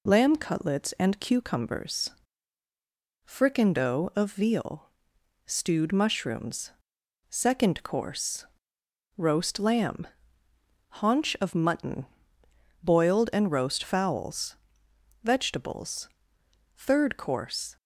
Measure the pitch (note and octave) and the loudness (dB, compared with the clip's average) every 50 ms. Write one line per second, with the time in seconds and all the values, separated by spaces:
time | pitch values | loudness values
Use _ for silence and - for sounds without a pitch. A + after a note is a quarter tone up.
0 | _ G3 G3 A3 B3+ C#4+ D#4 D4+ - - F3 - - E3+ C#3 C#3+ - - - - | _ 6 6 6 8 6 4 2 0 -6 -6 -4 -2 -2 -2 -2 -4 -8 -2 2
1 | F3+ F#3+ G3 - - - B3 B3 - - - B2+ A#2 - - - - - - - | 2 2 2 0 0 0 0 0 0 -2 -2 -2 -2 -4 -6 -8 -6 -8 -6 -6
2 | - - - _ _ _ _ _ _ _ _ _ _ _ _ _ _ _ _ _ | -6 -6 -8 _ _ _ _ _ _ _ _ _ _ _ _ _ _ _ _ _
3 | _ _ _ _ _ _ - - C4 C#4 C4+ B3+ A3 G3 E3 C3+ C3 B2 A#2+ C#3+ | _ _ _ _ _ _ 0 2 2 4 4 4 2 4 4 2 2 2 0 0
4 | F3 - _ G3+ G#3 G3+ - G3 G#3 A3+ A3+ D#3 - - - D3+ _ _ _ _ | -2 -2 _ -2 -2 -2 -2 -2 0 0 0 -2 -4 -6 -12 -12 _ _ _ _
5 | _ _ _ _ _ _ _ _ _ - - - - - E3+ D#3+ D#3 D#3+ G3 G3 | _ _ _ _ _ _ _ _ _ -8 -6 -4 -2 0 0 0 0 2 2 2
6 | G3+ A3 - - - B2 A2+ - - A#2 - - - - _ _ _ _ _ _ | 2 2 0 -2 -4 -6 -6 -6 -8 -8 -10 -10 -12 -14 _ _ _ _ _ _
7 | _ _ _ _ _ _ - - - A#3+ C4 - B3 F#3+ D3+ - _ - - C3+ | _ _ _ _ _ _ -8 0 0 0 2 4 2 2 2 0 _ -6 -6 -6
8 | - - - - - - - - - _ _ _ _ _ _ _ _ _ _ _ | -6 -6 -8 -8 -8 -8 -8 -10 -12 _ _ _ _ _ _ _ _ _ _ _
9 | _ _ _ - E3 D#3+ D3 D#3 - - - - G3+ A3 A#3 A#3+ G3+ C#3 - - | _ _ _ -2 0 2 2 2 0 -2 -4 0 0 2 2 2 0 -2 -4 -8
10 | E3+ - _ _ _ _ _ _ _ _ _ _ _ _ _ _ _ _ - - | -12 -16 _ _ _ _ _ _ _ _ _ _ _ _ _ _ _ _ -8 -2
11 | - G#3+ B3 D4 D#4 - - - G3 F3 - E3+ D#3+ E3+ E3 - - C3+ - - | 0 2 2 2 0 -2 -2 -4 -4 -2 0 0 0 0 0 -2 -6 -8 -8 -8
12 | C3+ _ _ _ _ _ _ _ _ _ _ _ _ _ _ _ - - E3+ E3+ | -10 _ _ _ _ _ _ _ _ _ _ _ _ _ _ _ 2 4 4 6
13 | E3 E3+ F#3+ G#3+ A#3 - - G3+ G#3 F#3+ D3+ C3 B2+ C#3 - - - - - F#3 | 6 4 4 2 2 2 2 0 2 2 2 0 0 0 -2 -6 -4 -2 -2 0
14 | F#3+ F#3 C#3+ G2 - - - - - - - _ _ _ _ _ _ _ _ _ | 0 0 -2 -4 -6 -8 -8 -8 -10 -10 -10 _ _ _ _ _ _ _ _ _
15 | _ _ _ _ - A3 B3+ C4 - - - C#3 - - - - - - - - | _ _ _ _ 0 0 0 0 0 -4 -6 -6 -6 -6 -10 -8 -10 -10 -10 -10
16 | - _ _ _ _ _ _ _ _ _ _ _ _ _ _ _ - - C4+ D4 | -12 _ _ _ _ _ _ _ _ _ _ _ _ _ _ _ 0 2 2 2
17 | D4 B3+ - - - - C3 A2+ A#2 - - - - - - _ _ | 2 0 -2 -6 -4 -4 -4 -4 -4 -8 -8 -10 -10 -12 -16 _ _